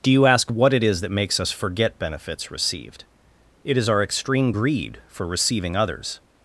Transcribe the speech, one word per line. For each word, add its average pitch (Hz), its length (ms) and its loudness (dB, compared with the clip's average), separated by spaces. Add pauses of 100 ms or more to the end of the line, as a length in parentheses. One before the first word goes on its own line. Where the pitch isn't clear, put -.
Do - 80 2
you 135 160 6
ask 127 260 4
what 123 240 4
it 127 80 2
is 104 200 2
that 95 100 -6
makes 101 300 -2
us 90 100 -2
forget 101 480 -2
benefits 80 540 -8
received? - 520 -8 (600)
It 143 120 0
is 113 120 2
our 104 120 2
extreme 131 520 0
greed 104 580 -2
for - 180 -8
receiving 90 520 -2
others. 98 420 -4 (240)